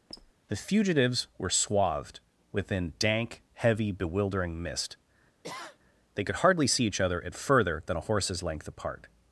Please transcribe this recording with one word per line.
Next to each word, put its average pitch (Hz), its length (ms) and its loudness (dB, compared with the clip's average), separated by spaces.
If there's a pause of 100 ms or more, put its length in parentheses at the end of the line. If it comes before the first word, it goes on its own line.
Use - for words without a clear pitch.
(460)
The 107 80 -4
fugitives 156 720 2 (120)
were 92 100 -4
swathed 87 680 0 (340)
within 92 460 -2
dank, 110 440 0 (120)
heavy, 110 360 2
bewildering 92 680 -2
mist. 73 360 -6 (1160)
They 104 100 -2
could 98 120 -2
hardly 170 320 4
see - 160 2
each 104 160 0
other 90 240 2
at 90 100 -10
further 90 520 2
than 85 120 -2
a 80 40 -2
horse's 92 420 -2
length 80 240 -6
apart. - 400 -10 (240)